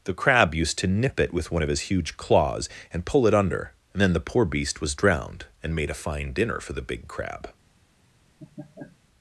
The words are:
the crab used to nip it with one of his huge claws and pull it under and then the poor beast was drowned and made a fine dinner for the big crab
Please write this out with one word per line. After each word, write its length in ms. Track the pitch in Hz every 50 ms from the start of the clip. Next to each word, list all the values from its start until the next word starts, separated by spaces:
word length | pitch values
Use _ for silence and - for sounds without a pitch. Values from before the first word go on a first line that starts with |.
| _
the 100 | - 90
crab 400 | - - 147 131 120 107 82 73
used 240 | 82 80 - - -
to 80 | -
nip 320 | 92 95 104 127 135 - -
it 120 | 76 -
with 200 | 82 87 85 -
one 100 | 85 82
of 80 | 78 73
his 140 | 73 -
huge 340 | - - 95 92 80 - -
claws 540 | - - - 113 90 76 67 55 53 60 - - - - _
and 140 | - 85 87
pull 220 | - - 143 120 104
it 60 | 104
under 400 | 104 101 87 - - 50 - _ _ _ _
and 80 | _ 92
then 140 | 101 92 85
the 60 | 73
poor 260 | - - - 123 113
beast 340 | 82 71 71 71 - - -
was 140 | - 76
drowned 540 | - - - 101 87 69 50 50 - - - - _ _ -
and 100 | 78 80
made 160 | 78 73 71
a 140 | 73 - -
fine 300 | 82 76 73 71 69 67
dinner 260 | - 113 - - -
for 140 | - - 64
the 100 | 65 64
big 240 | - 62 - -
crab 440 | - - - - 50 50 - - - - _ _ _ _ _ _ _ _ _ _ _ _ _ _ _ _ _ - _ _ - - - _ - - - _ _ _ _ _ _